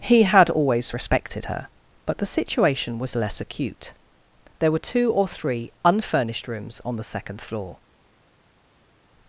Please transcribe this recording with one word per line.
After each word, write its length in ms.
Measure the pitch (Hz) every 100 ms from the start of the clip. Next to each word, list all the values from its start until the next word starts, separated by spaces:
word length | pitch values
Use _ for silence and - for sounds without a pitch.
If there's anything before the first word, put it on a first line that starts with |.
He 220 | - 233
had 260 | 196 196 165
always 440 | - 139 120 -
respected 540 | 123 - 131 - - -
her. 200 | - - _ _ _
But 120 | - -
the 80 |
situation 720 | 202 - - - 175 139 - 117
was 180 | 127
less 260 | 120 104 -
acute. 520 | 101 - 123 95 - - _ _ _ _ - _
There 100 | 160
were 80 | 160
two 320 | - 240 240
or 160 | 196 190
three 440 | - 151 120 120 _
unfurnished 600 | 175 202 - 147 113 113 -
rooms 340 | 113 104 -
on 120 | - 117
the 60 |
second 380 | 107 101 - 101
floor. 360 | - 110 92 - _ _ _ _ _ _ _ _ _ _ _ _ _ _